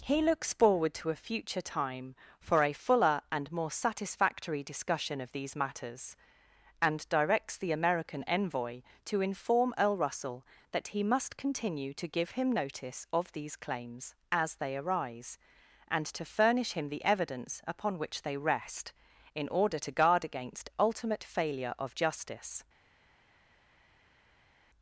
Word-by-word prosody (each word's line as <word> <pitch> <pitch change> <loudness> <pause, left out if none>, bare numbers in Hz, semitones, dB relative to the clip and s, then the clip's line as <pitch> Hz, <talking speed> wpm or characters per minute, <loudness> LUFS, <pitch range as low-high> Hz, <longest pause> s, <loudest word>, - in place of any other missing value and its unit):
He 295 +4 +3
looks 320 0 +3
forward 180 -9 +6
to 160 - -2
a 155 - -8
future 225 -4 -3
time 130 -6 -4 0.2
for 160 -3 +5
a 145 0 +3
fuller 160 - +5
and 150 -1 -2
more 165 -2 -2
satisfactory 190 -6 0
discussion 150 0 -2
of 125 - -9
these 140 -1 -6
matters, 135 -3 -5 0.6
and 155 -2 +3
directs 165 +7 +3
the 185 -4 -3
American 160 -3 +1
envoy 130 -10 -1 0.2
to 205 -2 0
inform 235 +6 +2
Earl 205 0 +4
Russell 135 -5 -3 0.3
that - - -2
he 205 -1 -1
must 250 +5 +1
continue 200 - -3
to 175 - -6
give 170 +2 -1
him 260 0 +1
notice 135 - -3
of 170 +2 +1
these 150 -1 -7
claims 120 +1 -8 0.2
as 160 -2 +2
they 135 - -4
arise, 140 -7 -3 0.5
and 160 -2 0
to 170 - -6
furnish 230 +6 +4
him 155 -6 -4
the 145 - -7
evidence 170 -11 +1
upon 185 +2 -3
which 155 - -5
they 145 -2 -3
rest, 150 +3 -1 0.4
in 150 -1 -2
order 190 -2 +3
to 145 -1 -5
guard 165 +4 +6
against 130 -5 -8
ultimate 220 0 +1
failure 140 -8 -2
of 135 -3 -6
justice. 160 -2 -3
160 Hz, 145 wpm, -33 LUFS, 140-200 Hz, 0.6 s, forward